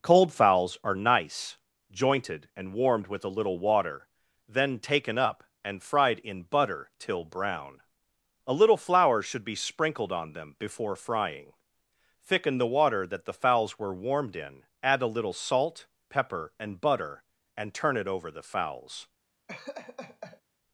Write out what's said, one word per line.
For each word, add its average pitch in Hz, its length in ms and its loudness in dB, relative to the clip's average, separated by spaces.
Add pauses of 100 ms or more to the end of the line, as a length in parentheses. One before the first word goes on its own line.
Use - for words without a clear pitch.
Cold 180 300 8
fowls 92 500 4
are 101 120 0
nice 101 640 0 (340)
jointed, 98 640 0
and 95 180 -10
warmed 113 340 2
with 98 180 -6
a 95 100 -6
little 98 240 -2
water, 92 480 0 (400)
then 131 320 -2
taken 139 380 0
up, 123 260 0 (180)
and 101 220 -10
fried 135 360 2
in 95 220 -10
butter 95 480 -2 (100)
till 90 260 -6
brown. 80 560 -6 (680)
A 131 60 0
little 208 240 6
flour 165 440 4
should 107 220 -8
be 107 120 -6
sprinkled 135 560 -4
on 82 200 -4
them 76 260 -14
before 104 380 -6
frying. 82 560 -4 (720)
Thicken 156 360 0
the 120 140 2
water 127 340 2
that 92 180 -8
the 95 80 -8
fowls 120 440 2
were 98 160 -6
warmed 113 440 -4
in 69 260 -12 (180)
add 135 200 2
a 127 60 0
little 110 260 -4
salt, 135 520 -2 (240)
pepper, 90 480 -4
and 101 220 -10
butter, 90 440 -2 (340)
and 107 160 -8
turn 143 240 0
it 95 100 -4
over 90 240 -6
the 76 120 -16
fowls. 69 680 -8 (1600)